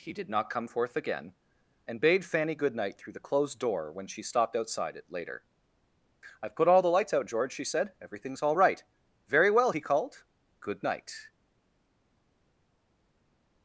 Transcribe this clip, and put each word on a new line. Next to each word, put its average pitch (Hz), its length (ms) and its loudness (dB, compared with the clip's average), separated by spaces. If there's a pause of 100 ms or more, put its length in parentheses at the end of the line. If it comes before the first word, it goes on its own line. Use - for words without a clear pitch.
He 117 120 -12
did 160 160 -10
not 107 200 0
come 117 180 -4
forth 120 300 -2
again, 90 380 -4 (500)
and 117 160 -8
bade 175 240 4
Fanny 156 300 -2
good 139 200 -2
night 104 220 -4
through - 160 -16
the - 60 -12
closed 143 400 -2
door 87 320 -2
when 95 160 -10
she 104 160 -12
stopped 117 320 0
outside 104 400 -4
it 78 140 -16
later. 80 360 -10 (960)
"I've - 140 -10
put 160 120 4
all 185 140 8
the 175 80 2
lights 185 240 2
out, 131 140 2
George," - 260 -2
she 143 100 -8
said. 165 380 -2
"Everything's 131 400 -10
all 151 160 2
right." 165 260 4 (460)
"Very 165 220 6
well," 226 220 4
he 160 100 -2
called. 170 440 -2 (360)
"Good 101 220 -6
night." - 480 -6 (2250)